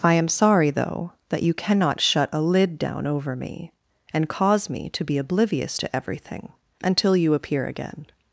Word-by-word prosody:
I 170 -1 +6
am 165 0 +3
sorry, 175 -3 +5
though, 175 +4 -4 0.2
that - - -2
you 170 0 +3
cannot 200 +1 +1
shut 145 -3 +4
a 155 - -2
lid 175 -1 +2
down - - -4
over 145 -2 -3
me, 170 +6 -10 0.4
and 155 0 0
cause 200 +7 +1
me - - -7
to 180 - -4
be 145 -2 -2
oblivious 185 +11 -1
to - - -4
everything - - -8 0.3
until 185 +1 +3
you 160 -3 +3
appear 145 -2 -1
again. - - -10
170 Hz, 180 wpm, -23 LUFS, 150-190 Hz, 0.4 s, I